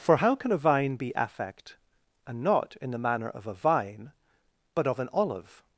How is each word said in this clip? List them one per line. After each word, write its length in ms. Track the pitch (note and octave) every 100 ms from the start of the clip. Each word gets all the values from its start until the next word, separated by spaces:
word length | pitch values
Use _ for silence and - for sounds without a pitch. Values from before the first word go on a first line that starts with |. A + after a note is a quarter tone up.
For 160 | -
how 220 | D3 G#3 C4
can 160 | B3+
a 40 | F3+
vine 380 | D#3 C#3 C#3
be 160 | B2+ B2 -
affect, 580 | A#2 - F#2+ - - - _ _ _ _
and 160 | - A#2+
not 360 | D#3 F3+ - -
in 100 | C3
the 60 | A#2
manner 320 | A#2+ A#2 A2+
of 180 | - A2
a 60 |
vine, 600 | F#2+ D#3 D#3+ G2 G#2+ B2 _ _ _ _ _ _
but 140 | - C#3
of 100 | B2
an 80 | B2+
olive? 500 | F3+ G3+ F#2+ F2+ - _